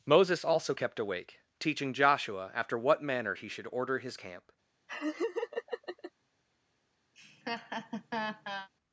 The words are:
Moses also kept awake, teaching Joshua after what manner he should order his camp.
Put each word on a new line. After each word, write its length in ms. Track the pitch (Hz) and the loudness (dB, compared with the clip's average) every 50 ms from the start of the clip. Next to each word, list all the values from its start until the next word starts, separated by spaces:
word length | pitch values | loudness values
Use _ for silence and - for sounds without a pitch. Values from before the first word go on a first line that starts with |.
| _ | _
Moses 380 | 135 143 175 196 180 180 151 - | 8 8 8 8 6 2 0 2
also 300 | 160 160 160 - - | 0 0 2 2 -2
kept 260 | 139 - 131 117 - | -2 -2 -2 -4 -2
awake, 440 | - 110 101 92 90 95 - - - _ _ _ _ | -4 -2 -2 -2 -4 -4 -8 -20 -20 _ _ _ _
teaching 320 | - 156 143 - 143 135 | -2 0 0 0 -2 -4
Joshua 600 | 123 123 139 143 143 - - - 101 95 95 92 - | 2 6 6 6 6 4 2 -4 -4 -6 -6 -4 -4
after 240 | 117 117 - 123 | -4 -2 0 -2
what 260 | 117 117 139 156 151 147 | 0 4 4 4 4 4
manner 320 | 143 131 123 113 104 92 | -2 -2 0 0 -2 -4
he 140 | - 110 104 | -4 -8 -10
should 200 | - - 98 113 | -10 -10 -10 -6
order 260 | - 123 127 123 135 127 | -4 -4 -2 0 -2 -4
his 180 | 117 127 - | -4 -8 -12
camp. 380 | - - 95 87 90 _ _ _ _ _ _ _ _ _ - - - 294 311 311 - - 440 349 - 466 - - 466 - - 494 - - - 359 - - 359 _ _ _ _ _ _ _ _ _ _ _ _ _ _ _ _ _ _ _ _ _ - - - - _ _ 240 233 226 - - 220 226 220 - - 214 - _ 247 220 214 214 214 - - 202 196 196 196 196 _ _ _ _ | -10 -14 -14 -14 -14 _ _ _ _ _ _ _ _ _ -14 -10 -6 -6 -6 -2 -2 -4 -2 -2 -4 -6 -4 -6 -10 -6 -6 -10 -10 -8 -14 -14 -12 -16 -18 _ _ _ _ _ _ _ _ _ _ _ _ _ _ _ _ _ _ _ _ _ -20 -20 -20 -20 _ _ -6 -6 -6 -8 -8 -8 -8 -8 -6 -8 -10 -8 _ -4 -4 -2 -4 -6 -8 -10 -8 -8 -8 -10 -12 _ _ _ _